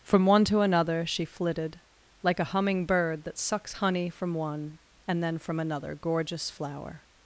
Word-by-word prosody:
From 200 -2 +5
one 205 +2 +8
to 210 +1 +4
another 170 -4 +3
she 170 +1 -1
flitted, 165 0 -4 0.4
like 180 -1 +2
a 175 - -1
humming 195 -1 +1
bird 165 -3 +1
that - - -10
sucks 210 -1 -1
honey 185 -4 0
from 175 +1 -5
one 155 -1 -5 0.3
and 175 -2 0
then 165 0 -1
from 160 +1 -5
another 155 -4 -4
gorgeous 165 0 -2
flower. 150 +1 -10
170 Hz, 175 wpm, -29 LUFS, 160-185 Hz, 0.4 s, one